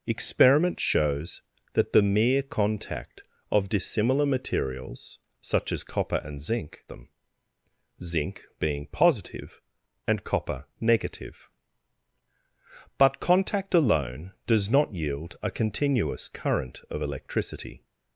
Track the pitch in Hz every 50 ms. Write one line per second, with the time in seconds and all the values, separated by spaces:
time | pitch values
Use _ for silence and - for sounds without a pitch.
0 | _ - 113 - - - - - 127 127 139 156 170 180 - - - - - 82
1 | 76 73 71 71 80 - - - _ _ _ _ _ _ _ 110 107 - - 110
2 | 101 101 98 107 113 123 131 139 139 _ - - 104 107 110 104 - - 76 60
3 | - _ _ - - _ _ _ _ _ 107 104 98 95 110 98 - - - 107
4 | 104 123 131 143 147 143 135 127 - - - 82 69 65 64 65 64 55 58 -
5 | - - - _ _ _ _ _ - - - 95 - - 90 76 - - - 104
6 | 92 - 87 - - 76 73 71 71 - 113 117 80 73 - - _ - - 53
7 | 60 - _ _ _ _ _ _ _ _ _ _ _ _ _ _ _ _ _ _
8 | 87 85 85 80 73 90 98 - - _ _ _ - 78 73 71 71 - - -
9 | 165 175 143 110 - - - - - 85 - - _ _ _ _ _ _ _ _
10 | _ - 110 101 _ - - 85 - - 71 65 - _ _ _ 113 113 117 110
11 | - 80 - - 65 58 - - - _ _ _ _ _ _ _ _ _ _ _
12 | _ _ _ _ _ _ _ _ _ _ _ _ _ _ - - - - _ _
13 | 139 135 - _ - - 175 185 190 - - 196 - _ - 170 151 113 82 76
14 | 67 58 62 73 85 95 - _ _ - 113 107 98 101 117 139 151 - 101 87
15 | 76 73 69 71 80 82 - - - 98 - - 113 107 - - 147 143 139 117
16 | 82 73 65 - - - - - - 143 123 87 67 64 - - - _ - 76
17 | 76 71 71 67 _ - - 113 98 - - - - 57 57 - _ _ _ _
18 | _ _ _